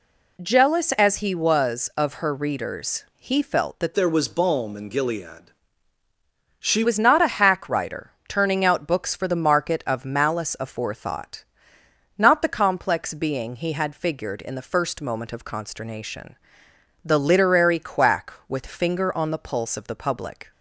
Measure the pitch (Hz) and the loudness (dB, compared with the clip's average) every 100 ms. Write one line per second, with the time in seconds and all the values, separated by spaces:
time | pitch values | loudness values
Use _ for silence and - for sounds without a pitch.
0 | _ _ _ - 175 247 277 330 330 - | _ _ _ -14 2 4 6 4 0 4
1 | 202 196 202 180 160 151 131 120 - - | 2 2 -4 0 2 4 2 -2 -6 -2
2 | 147 - 156 139 147 139 113 92 - - | -2 -2 -4 -2 -4 -4 -6 -6 -6 -8
3 | _ _ - 269 - 143 76 - 165 - | _ _ -2 -2 0 -2 -2 -4 -2 0
4 | 180 160 135 - 180 143 110 104 104 120 | 2 2 0 0 0 0 -2 -8 -6 -2
5 | 131 107 85 82 _ _ _ _ _ _ | -2 -4 -8 -18 _ _ _ _ _ _
6 | _ _ _ _ _ _ - 214 226 208 | _ _ _ _ _ _ -2 0 0 4
7 | 226 311 311 - 202 185 - 113 87 - | 4 6 2 4 4 4 0 -2 -2 -8
8 | - _ _ 202 196 190 185 170 143 180 | -14 _ _ -2 0 2 2 2 0 -2
9 | - - 185 170 156 147 - 160 - 131 | -2 -6 -2 0 4 2 2 -4 -2 -4
10 | 135 143 151 170 165 - 123 - 117 104 | -2 0 2 0 -6 -6 -8 -4 -6 -4
11 | - - - - _ _ _ _ _ _ | -6 -8 -10 -20 _ _ _ _ _ _
12 | _ - 214 302 311 - 202 185 - 165 | _ 4 4 4 0 2 0 2 -2 -2
13 | - 151 156 139 117 120 160 147 151 - | -2 -4 -4 -2 -6 -6 -6 -4 -4 -2
14 | 175 139 107 101 - 131 - 180 170 - | -4 -4 -8 -8 -8 -10 -2 -2 -2 -6
15 | 135 113 113 117 - 110 107 - 113 110 | -6 -6 -6 -10 -8 -10 -10 -12 -10 -10
16 | 107 - - - _ _ _ _ _ _ | -10 -14 -16 -20 _ _ _ _ _ _
17 | 160 151 139 185 185 180 170 170 - - | 0 2 4 4 6 6 4 2 -4 2
18 | 127 107 - - _ 131 - - 175 180 | 4 4 -4 -20 _ -8 -8 -2 -2 0
19 | 190 165 156 156 - 127 117 - - 113 | -2 -2 -4 -4 -4 -4 -4 -8 -8 -6
20 | 139 123 90 - - _ | -4 -4 -8 -12 -20 _